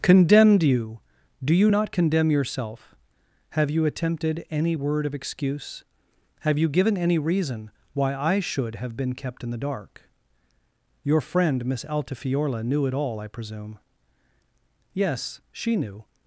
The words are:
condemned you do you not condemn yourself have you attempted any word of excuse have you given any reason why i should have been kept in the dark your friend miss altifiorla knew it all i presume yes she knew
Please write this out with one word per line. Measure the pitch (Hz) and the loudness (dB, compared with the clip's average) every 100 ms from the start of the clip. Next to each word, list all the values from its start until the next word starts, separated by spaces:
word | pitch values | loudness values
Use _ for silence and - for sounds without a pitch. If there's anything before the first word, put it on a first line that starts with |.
condemned | - 185 165 214 214 202 | 8 6 8 8 8 6
you | 160 123 113 110 _ _ _ _ | 4 2 -2 -12 _ _ _ _
do | 127 | 0
you | 175 208 | 4 4
not | 208 214 | 2 0
condemn | - 165 160 160 | 0 2 2 2
yourself | 147 131 - 110 113 - _ _ _ _ _ _ | 2 0 -6 -8 -10 -20 _ _ _ _ _ _
have | - 147 | -2 0
you | 156 | 2
attempted | 156 - 170 165 160 156 - | 0 0 -2 -2 -2 -4 -4
any | 151 170 | -2 0
word | 160 143 151 147 | 0 -2 -2 -2
of | 139 | -6
excuse | - - 135 143 - - _ _ _ _ _ _ | -10 -4 -4 -4 -8 -16 _ _ _ _ _ _
have | 151 147 | -2 2
you | 160 | 2
given | 151 196 196 | 2 2 2
any | 175 170 | 2 2
reason | 147 190 151 113 107 _ _ | 2 0 -2 -6 -10 _ _
why | 139 135 | -2 -2
i | 139 151 196 | 0 0 0
should | - - 117 104 | -2 -4 -4 -4
have | 123 113 | -8 -4
been | 127 | -4
kept | 127 131 123 | -4 -8 -8
in | 117 | -8
the | 120 | -6
dark | 139 120 101 - _ _ _ _ _ _ _ _ _ _ | -6 -6 -10 -20 _ _ _ _ _ _ _ _ _ _
your | 139 156 | 0 0
friend | - 180 175 131 120 | 2 0 2 0 -2
miss | 131 | -6
altifiorla | - 151 143 123 131 135 151 113 | -4 -6 -6 -8 -4 -2 -2 -4
knew | 117 143 135 | -2 0 0
it | |
all | 131 143 110 | -2 -4 -6
i | 107 | -10
presume | - 107 107 107 107 _ _ _ _ _ _ _ _ _ _ _ | -10 -10 -10 -12 -14 _ _ _ _ _ _ _ _ _ _ _
yes | 185 190 127 - - _ | -2 -2 -2 -8 -14 _
she | - 226 226 | -8 -2 -2
knew | 113 98 - _ | -2 -8 -18 _